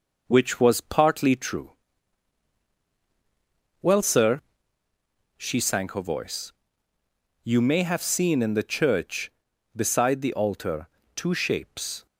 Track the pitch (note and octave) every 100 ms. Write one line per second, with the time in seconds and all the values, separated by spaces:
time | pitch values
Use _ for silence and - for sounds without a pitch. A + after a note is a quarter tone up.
0 | _ _ _ B2 B2+ - A#2+ A2+ _ -
1 | D#3 - C#3 B2+ - D#2+ C2+ _ _ _
2 | _ _ _ _ _ _ _ _ _ _
3 | _ _ _ _ _ _ _ _ E3 G3+
4 | - C3 A2 C3+ _ _ _ _ _ _
5 | _ _ _ _ - B2+ - G#2 F#2+ G2+
6 | F2 D2 A1 - - _ _ _ _ _
7 | _ _ _ _ A#2 A#2+ A#2+ E3 E3+ F3
8 | - - F3+ D3 A2+ G#2+ - - D3+ F#2+
9 | - - - _ _ _ _ G#2+ A2 -
10 | B2 C3+ C3+ - G#2 F#2+ G2 D#2 E2 _
11 | _ - F3 F3+ - F2+ - - - -
12 | _